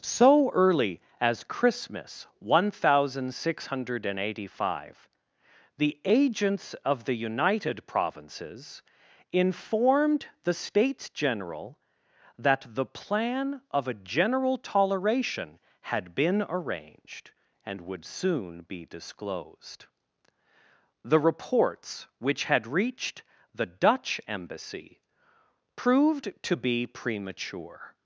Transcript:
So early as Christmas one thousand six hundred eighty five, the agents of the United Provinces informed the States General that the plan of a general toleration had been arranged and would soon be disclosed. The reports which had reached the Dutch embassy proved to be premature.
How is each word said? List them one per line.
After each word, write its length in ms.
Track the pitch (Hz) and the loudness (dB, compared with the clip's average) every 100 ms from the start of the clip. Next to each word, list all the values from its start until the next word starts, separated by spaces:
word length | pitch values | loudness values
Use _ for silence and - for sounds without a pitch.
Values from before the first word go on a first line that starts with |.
So 480 | - - 247 294 262 | -8 6 8 8 6
early 500 | - 185 165 107 85 _ _ | 4 4 4 2 -2 _ _
as 240 | 120 117 | 0 0
Christmas 800 | - - 240 - - 101 65 - - _ | -6 2 2 2 -8 -10 -10 -18 -20 _
one 320 | 101 156 202 | 2 4 4
thousand 640 | - 160 143 143 131 127 | 2 4 4 2 -2 -6
six 320 | 123 165 160 - | -4 -4 -4 -6
hundred 400 | 131 123 120 101 | -6 -4 -4 -4
eighty 540 | 95 104 107 98 - | -4 -4 -6 -10 -4
five, 460 | 98 80 76 - _ _ _ _ _ _ _ - | -4 -4 -10 -20 _ _ _ _ _ _ _ -2
the 220 | 147 - | -2 -2
agents 720 | 190 240 285 - 202 202 - - | 2 4 4 2 -2 -2 -8 -6
of 200 | 135 135 | -2 -2
the 100 | 117 | -2
United 720 | 117 110 113 170 214 143 101 | -2 -2 0 0 0 -2 -6
Provinces 960 | - 104 87 - - - 80 101 147 - _ _ _ _ _ | -2 -2 -2 -4 -16 -12 -10 -12 -16 -20 _ _ _ _ _
informed 920 | 185 185 185 - 214 247 277 302 294 - _ | 0 0 -2 -4 2 4 4 2 0 -4 _
the 140 | 175 | -4
States 520 | 170 - 202 262 - - | -4 0 2 2 0 -12
General 680 | - 143 110 90 78 101 143 _ _ _ _ - | -2 -2 -2 -6 -8 -12 -16 _ _ _ _ -20
that 300 | - 131 135 123 | -2 2 2 0
the 180 | 113 | -4
plan 760 | 127 - - 208 233 262 277 277 _ | -4 -6 -4 -2 -2 -4 -4 -8 _
of 180 | 143 127 | -2 -2
a 60 | |
general 640 | 107 95 139 208 262 262 262 | -8 -4 0 2 2 0 -2
toleration 1000 | - 202 196 196 196 254 - - 80 78 _ _ | 0 2 2 2 0 0 -2 -6 -8 -12 _ _
had 340 | - 113 90 | -4 -4 -4
been 300 | 87 156 202 208 | 0 2 2 0
arranged 800 | 180 143 85 78 - - - - _ _ _ | -4 -4 -6 -8 -20 -18 -18 -18 _ _ _
and 180 | - 98 | -10 -10
would 220 | 87 92 | -8 -8
soon 580 | - - 190 156 90 85 | -8 -4 -2 -2 -4 -12
be 240 | 85 90 | -12 -12
disclosed. 1000 | 80 85 - - 104 90 80 - - - - _ _ _ _ _ _ _ _ _ _ _ | -10 -14 -14 -10 -6 -6 -8 -18 -20 -20 -20 _ _ _ _ _ _ _ _ _ _ _
The 160 | 123 156 | 2 4
reports 880 | 156 160 - 247 120 85 - - - _ | 4 0 0 2 2 0 -14 -16 -16 _
which 280 | 127 139 | -2 -2
had 200 | - 139 | 2 0
reached 560 | 110 151 240 - - - _ _ _ | 2 -2 -2 -4 -10 -10 _ _ _
the 140 | - 107 | -6 -6
Dutch 520 | 87 185 262 - - - | 2 4 4 -4 -8 -6
embassy 720 | 104 87 80 - 90 - _ _ _ _ _ _ _ _ | -8 -8 -12 -10 -12 -14 _ _ _ _ _ _ _ _
proved 580 | - 247 262 302 294 214 - | -2 4 4 4 0 -6 -10
to 140 | - | -4
be 320 | 160 123 120 120 | -2 0 0 -2
premature. 1040 | - 123 107 98 92 - 92 82 85 - _ | -6 -4 -4 -6 -8 -10 -10 -12 -16 -20 _